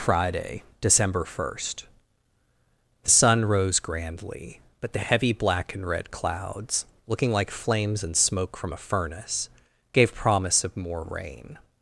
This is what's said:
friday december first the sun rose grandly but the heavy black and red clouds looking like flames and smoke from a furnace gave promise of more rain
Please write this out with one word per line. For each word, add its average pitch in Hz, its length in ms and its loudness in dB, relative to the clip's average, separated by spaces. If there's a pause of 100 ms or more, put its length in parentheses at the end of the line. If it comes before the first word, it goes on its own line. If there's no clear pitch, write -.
friday 90 600 0 (180)
december 95 440 4
first - 600 -8 (1160)
the - 80 2
sun 117 340 6
rose 98 380 2
grandly 85 800 -10 (180)
but - 140 -6
the - 60 -2
heavy 120 340 2
black 92 420 0
and 98 100 -8
red 87 240 -4
clouds 90 760 -4 (200)
looking 113 280 0
like 101 180 0
flames 107 500 0
and 82 140 -6
smoke - 400 0
from 87 180 -6
a 80 40 -8
furnace 87 760 -4 (420)
gave 123 220 6
promise 95 500 2
of 92 120 -8
more 85 260 -6
rain 85 560 -10 (240)